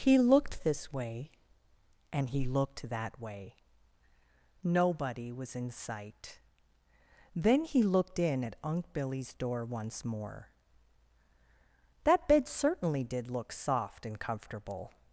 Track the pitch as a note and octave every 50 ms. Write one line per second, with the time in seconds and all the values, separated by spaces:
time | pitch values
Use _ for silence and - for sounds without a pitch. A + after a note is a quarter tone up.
0 | - C4 C4 C4 B3 A#3+ C4 C#4+ C#4+ - - - - D#3+ D3 - - - - C3+
1 | B2 A#2 A2+ A#2 C#3+ - _ _ _ _ _ _ _ _ - _ _ _ _ _
2 | _ _ - D3 C#3 A#2+ C3+ C#3+ C3 B2+ B2+ C#3 C#3 - - - - A2+ A#2+ A2
3 | A2+ A2+ - - A#2 A2 G#2 G2+ G2 F#2 - _ _ _ _ _ _ _ _ _
4 | _ _ _ _ _ _ _ _ _ _ _ _ - E3+ F3 F3+ F3 F3+ E3+ D3+
5 | C#3+ B2+ A#2 A#2+ A#2+ A#2+ A#2+ B2+ C3 - - B2 B2 B2 A#2+ - - - A2+ G#2
6 | G#2 G#2 - _ - - - - _ _ _ _ _ _ _ _ _ _ _ _
7 | _ _ - - - _ - E3+ D#3+ G#3+ B3+ D4 D#4+ - - C4 A3 G3 F3+ F#3
8 | F3+ - - - F3 D#3+ C#3 C3 B2 A2+ - - - D3+ D#3+ F3 F3 - - D3+
9 | C#3 C3 C3+ C3+ B2+ - - _ B2+ A#2+ B2 A#2+ A#2 A#2 A#2+ A#2 G#2+ A2 - -
10 | - A#2+ A2 G#2+ G#2+ G2+ G2+ A2 A2+ _ _ _ _ _ _ _ _ _ _ _
11 | _ _ _ _ _ _ _ _ _ _ _ _ _ _ _ _ _ _ _ _
12 | - D4 E4+ F4+ - - D4 D4+ B3 - - - - D4 F4 - - E3 D3 C#3
13 | B2+ A#2+ C3 B2 A#2 B2 B2 B2 A2 - - - - - C3+ B2 G#2 - - -
14 | - A2+ G#2+ G#2 - - A#2 G#2 - - - G#2 - - G2+ F#2 F#2 - - _
15 | _ -